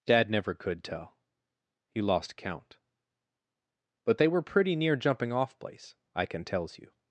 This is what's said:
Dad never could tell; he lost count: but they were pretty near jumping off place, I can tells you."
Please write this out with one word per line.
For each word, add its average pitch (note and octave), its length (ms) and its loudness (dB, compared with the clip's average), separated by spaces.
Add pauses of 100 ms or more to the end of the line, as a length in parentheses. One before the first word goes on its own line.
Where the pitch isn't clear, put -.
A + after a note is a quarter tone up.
Dad A#2 240 4
never G#2 240 0
could E2+ 300 -6
tell; - 340 -12 (720)
he A2+ 120 -6
lost G2 340 0
count: - 420 -12 (1300)
but A2+ 140 2
they D3+ 100 6
were E3+ 140 2
pretty F#3 340 2
near D#3+ 200 2
jumping B2 360 0
off B2+ 280 -2
place, - 360 -16 (200)
I F2 100 0
can - 180 -8
tells F2 340 -6
you." - 140 -20 (180)